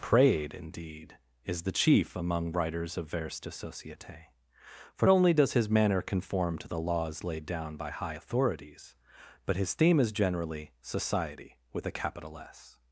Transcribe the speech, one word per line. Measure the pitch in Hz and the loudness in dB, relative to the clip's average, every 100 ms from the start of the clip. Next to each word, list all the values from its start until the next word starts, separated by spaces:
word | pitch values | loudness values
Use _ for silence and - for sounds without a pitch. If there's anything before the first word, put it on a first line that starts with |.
Praed, | - 120 139 82 73 | 4 6 6 4 -4
indeed, | - 80 85 82 78 80 - _ _ | -8 -10 -10 -12 -12 -18 -20 _ _
is | - 87 | -6 -4
the | 92 | -4
chief | - - 127 - | 0 4 4 4
among | 90 87 85 85 | -4 -2 -2 -2
writers | 85 82 82 82 - | -2 -2 -4 -6 -6
of | 78 | -6
"vers | 85 78 - | -6 -6 -8
de | 85 | -12
société," | - 82 - 78 - - 80 - _ _ _ - - - | -10 -12 -12 -16 -16 -16 -18 -20 _ _ _ -20 -20 -20
for | - 185 | 2 6
only | 190 180 | 8 8
does | 151 139 | 6 4
his | 123 107 | 4 4
manner | 110 107 95 | 4 4 2
conform | - 95 - 95 87 82 | 0 -2 0 -2 0 -2
to | - | -6
the | 82 | -4
laws | 82 85 80 78 | 0 0 -2 -6
laid | 90 80 | -6 -6
down | 76 85 78 76 | -6 -6 -6 -8
by | 76 | -10
high | - 87 | -6 -8
authorities, | 76 _ 120 131 78 76 - - _ _ - - _ - | -8 _ 0 0 -2 -12 -20 -20 _ _ -20 -20 _ -2
but | 98 | -2
his | 95 | -2
theme | - 165 165 | 2 4 4
is | 113 | 2
generally | 107 95 90 82 78 76 _ | 2 0 0 -4 -8 -10 _
"Society" | - 98 - 98 80 73 - _ _ | -8 -6 -2 -2 -4 -10 -18 _ _
with | 87 - | -8 -8
a | |
capital | - 80 - 78 78 | -6 -8 -8 -14 -14
S. | 78 - - _ _ | -16 -20 -20 _ _